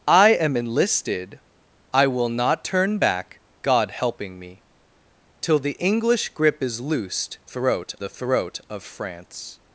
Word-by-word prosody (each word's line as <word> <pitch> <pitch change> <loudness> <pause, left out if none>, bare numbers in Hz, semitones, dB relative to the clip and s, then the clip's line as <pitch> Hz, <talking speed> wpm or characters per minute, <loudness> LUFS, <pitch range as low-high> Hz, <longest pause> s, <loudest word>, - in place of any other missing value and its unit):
I 195 +4 +9
am 155 - +3
enlisted, 120 - -1 0.5
I 135 +1 +6
will 125 -2 0
not 120 +1 0
turn 195 +3 +1
back, 90 - -1 0.2
God - - +3
helping 95 -2 -5
me, 90 +1 -17 0.8
till 155 -2 +3
the 145 +1 -4
English 225 +5 +2
grip 155 -2 +1
is 120 -2 -3
loosed 125 -9 -3
throat - - -2
the - - -7
throat - - -2
of - - -9
France. 90 0 -11
135 Hz, 135 wpm, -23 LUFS, 115-180 Hz, 0.8 s, I